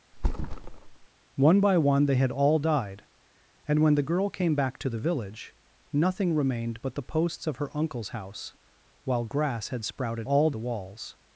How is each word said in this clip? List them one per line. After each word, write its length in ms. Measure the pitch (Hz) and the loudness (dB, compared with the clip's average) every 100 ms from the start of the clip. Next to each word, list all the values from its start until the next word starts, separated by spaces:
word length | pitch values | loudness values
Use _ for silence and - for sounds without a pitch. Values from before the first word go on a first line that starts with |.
| _ - - - - - - - - - - _ _ - | _ 0 0 0 -4 -6 -8 -10 -14 -20 -20 _ _ 4
One 260 | 139 196 | 6 6
by 160 | 196 180 | 4 4
one 300 | 139 139 143 | 4 4 4
they 80 | 127 | 4
had 160 | 131 | 2
all 280 | 127 143 156 | 2 2 2
died, 440 | 156 147 104 98 _ _ _ _ _ _ - | 2 0 -2 -10 _ _ _ _ _ _ 0
and 120 | 151 | 4
when 160 | 151 143 | 4 4
the 80 | |
girl 260 | 135 175 196 | 2 -2 -2
came 240 | - 175 | -2 0
back 240 | 143 131 - | 2 0 -2
to 100 | 127 | -6
the 100 | 113 | -2
village 540 | 139 156 101 110 - _ _ _ _ | -2 -2 -4 -10 -16 _ _ _ _
nothing 420 | 143 175 180 185 156 | 0 0 0 0 2
remained 460 | 139 120 117 113 | 2 0 -4 -4
but 140 | 135 135 | -6 -6
the 60 | |
posts 460 | - 156 170 - - | -2 0 0 -2 -6
of 100 | 135 | -4
her 180 | 143 147 | -6 -2
uncle's 340 | 156 123 107 | -4 -4 -6
house, 440 | 110 95 101 - _ _ _ _ _ 131 | -8 -8 -12 -14 _ _ _ _ _ -4
while 180 | 120 | -2
grass 460 | 117 143 151 117 - | -2 -2 -2 -2 -4
had 160 | 123 104 | -6 -6
sprouted 420 | - 120 117 | -4 -4 -4
all 280 | 113 139 156 | 2 2 4
the 120 | 120 | 0
walls. 520 | 120 113 92 104 - - _ | -4 -4 -8 -12 -16 -18 _